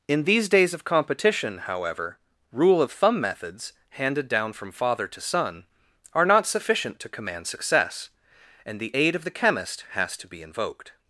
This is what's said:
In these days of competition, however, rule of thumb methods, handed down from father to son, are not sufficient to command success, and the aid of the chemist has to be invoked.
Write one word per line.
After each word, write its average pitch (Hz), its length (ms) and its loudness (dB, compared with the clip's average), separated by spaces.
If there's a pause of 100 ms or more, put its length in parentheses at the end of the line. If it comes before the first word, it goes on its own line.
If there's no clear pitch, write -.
In 151 160 0
these 208 260 2
days 185 240 6
of 165 100 -12
competition, 151 760 0
however, 87 580 -6 (340)
rule 170 300 6
of 127 100 2
thumb 214 300 2
methods, 101 520 -6 (180)
handed 139 360 -2
down 110 260 0
from 98 180 -12
father 117 360 -2
to - 140 -14
son, 107 440 -4 (480)
are 165 120 4
not 202 220 6
sufficient - 520 -2
to - 100 -12
command 87 380 -10
success, - 640 -2 (560)
and 107 140 -10
the 117 140 -6
aid 139 220 2
of 170 100 -6
the 175 60 -6
chemist 151 600 -2
has 92 260 -2
to - 100 -18
be 82 140 -14
invoked. 80 500 -8 (180)